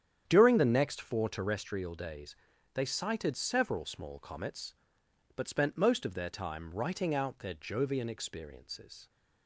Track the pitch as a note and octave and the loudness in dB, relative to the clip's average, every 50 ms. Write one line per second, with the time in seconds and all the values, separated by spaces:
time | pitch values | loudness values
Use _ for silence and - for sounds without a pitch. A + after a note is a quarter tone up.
0 | _ _ _ _ _ _ E3 F#3 A3+ B3 B3 G#3 C#3+ A#2+ A#2 C3 D3 - - - | _ _ _ _ _ _ 8 10 10 10 8 6 6 6 6 4 2 2 -2 -12
1 | - - A#2+ A2 A2 G#2+ - - F#2+ G2+ G#2+ G#2 - - G#2 G2 F#2 F2 E2+ E2 | -8 -2 0 0 0 0 -2 -2 -2 0 -2 -2 -4 -6 -4 -4 -4 -4 -6 -8
2 | F2+ E2 D2+ D2 D2 - - _ _ _ _ _ _ _ _ - C3+ C3 - - | -8 -8 -8 -10 -12 -14 -18 _ _ _ _ _ _ _ _ -4 -2 -2 -2 -4
3 | F3+ G3+ A3+ G#3+ - E3 B2+ - - - - C4 B3 - A2+ E2+ D2+ - - - | -2 -2 -2 0 -2 -2 -2 -2 -6 -2 0 0 2 2 0 -4 -4 -8 -10 -10
4 | - D2 C#2+ C#2+ - - D2 D2+ F#2 C3+ - - - - _ _ _ _ _ _ | -10 -10 -10 -12 -12 -12 -8 -6 -6 -6 -6 -10 -14 -14 _ _ _ _ _ _
5 | _ _ _ _ _ _ _ - B2+ - - - C#3+ D3 - - F#3 A#3 B3 - | _ _ _ _ _ _ _ -8 -6 -4 0 0 0 0 2 2 4 4 4 2
6 | - G#2 F2+ F2+ F2 F2 - - F#2+ E2 D#2 D#2+ E2 D#2+ E2 G2 A#2+ D#3+ D#3 - | -2 -4 -4 -4 -4 -4 -4 -4 -6 -4 -4 -6 -8 -6 -4 -4 -2 -2 -2 -2
7 | F#3 E3+ D3 C#3 C3+ C3 A2+ _ - G2 F2 D2+ - - G2 A#2 C#3+ C3 C#3 C3 | 0 0 2 0 0 -2 -4 _ -8 -8 -8 -8 -8 -6 -2 -2 0 0 0 -2
8 | A#2 A#2 A2 - - - - E2 D#2+ D2 C2+ B1 - - - - - - - - | -2 -4 -6 -6 -8 -8 -8 -8 -10 -10 -14 -16 -14 -14 -14 -14 -14 -20 -20 -20
9 | - _ _ _ _ _ _ _ _ | -20 _ _ _ _ _ _ _ _